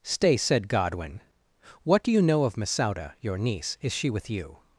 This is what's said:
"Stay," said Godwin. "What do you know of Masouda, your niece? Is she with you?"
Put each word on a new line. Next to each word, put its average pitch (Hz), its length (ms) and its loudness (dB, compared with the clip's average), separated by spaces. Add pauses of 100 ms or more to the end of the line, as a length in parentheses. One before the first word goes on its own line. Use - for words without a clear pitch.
"Stay," 160 340 4
said 107 300 0
Godwin. 87 540 -2 (640)
"What 185 200 2
do 240 80 0
you 220 100 6
know 156 240 4
of 110 120 -2
Masouda, 104 640 -4
your 95 180 -4
niece? 104 440 -4
Is 131 100 -4
she - 180 -4
with 107 200 -6
you?" 101 300 -8 (180)